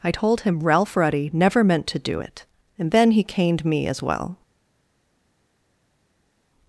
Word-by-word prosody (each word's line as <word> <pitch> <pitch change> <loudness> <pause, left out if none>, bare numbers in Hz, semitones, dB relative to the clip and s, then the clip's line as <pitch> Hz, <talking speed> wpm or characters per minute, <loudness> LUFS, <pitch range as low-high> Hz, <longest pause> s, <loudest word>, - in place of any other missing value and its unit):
I 170 - 0
told 220 +6 0
him 175 -7 -2
Ralph 170 +5 +2
Ruddy 150 -4 0
never 195 +8 +3
meant 170 -7 +2
to - - -4
do - - -5
it, - - -12 0.3
and 160 -2 -4
then 230 0 +5
he 215 -2 +3
caned 170 -5 -2
me 155 -2 -1
as 135 - -6
well. 180 +1 -5
175 Hz, 155 wpm, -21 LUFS, 160-210 Hz, 0.3 s, then